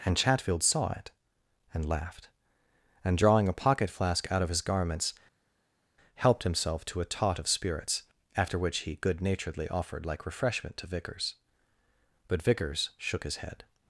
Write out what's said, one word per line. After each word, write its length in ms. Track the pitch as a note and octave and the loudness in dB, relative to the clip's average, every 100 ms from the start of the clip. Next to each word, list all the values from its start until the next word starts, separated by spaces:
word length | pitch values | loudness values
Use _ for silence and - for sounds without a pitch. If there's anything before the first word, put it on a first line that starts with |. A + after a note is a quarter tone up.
And 120 | - F2+ | 2 4
Chatfield 460 | C3 C3 - E2+ | 4 2 2 2
saw 280 | - D#3+ F#2 | 4 4 0
it, 200 | - - _ _ _ _ _ _ | -4 -10 _ _ _ _ _ _
and 140 | E2+ D#2 | -4 0
laughed, 420 | D#2 E2+ - - _ _ _ _ _ _ _ | 0 -2 -12 -20 _ _ _ _ _ _ _
and 140 | F#2 F2 | 0 6
drawing 300 | G#2+ A2 G2 | 8 8 4
a 60 | |
pocket 360 | F2+ C3+ C3+ G2 | 2 2 2 0
flask 420 | - F#2 E2+ - | 0 0 0 0
out 100 | F#2+ | 0
of 80 | E2+ | 0
his 120 | E2+ | 0
garments, 520 | - G2 F2 D#2+ - - _ _ _ _ _ _ _ _ _ | 0 0 0 -2 -4 -6 _ _ _ _ _ _ _ _ _
helped 280 | - B2 A#2 | 2 2 4
himself 420 | F2+ F2 E2 D#2+ - | 0 -2 -2 -4 -4
to 140 | F2+ | -6
a 40 | |
tot 340 | E2+ - G#2 F2+ | -4 0 0 0
of 100 | D#2 | -2
spirits 540 | - F#2+ D#2 - - - _ _ - | -2 -2 -4 -4 -6 -8 _ _ -2
after 220 | F#2+ F2+ | 0 0
which 200 | F2 - | 0 -2
he 180 | - D#2 | -6 -2
good 240 | G2 E2+ | -2 0
naturedly 480 | F#2+ F#2+ - D#2+ D#2 | 0 0 -4 -6 -4
offered 380 | F2 - D#2 D#2+ | -4 -4 -6 -6
like 200 | D2+ E2+ | -6 -8
refreshment 500 | - C3 - - - | -2 -2 -2 -8 -12
to 100 | E2+ | -6
Vickers. 480 | F2+ - - - - _ _ _ _ _ _ _ _ - | -6 -6 -8 -8 -8 _ _ _ _ _ _ _ _ -4
But 140 | F#2 | 0
Vickers 480 | A#2+ A#2 D#2 D2+ - _ | 2 2 0 -4 -6 _
shook 280 | - - | -6 -4
his 120 | - - | -4 -6
head. 280 | D#2+ - - _ | -8 -12 -20 _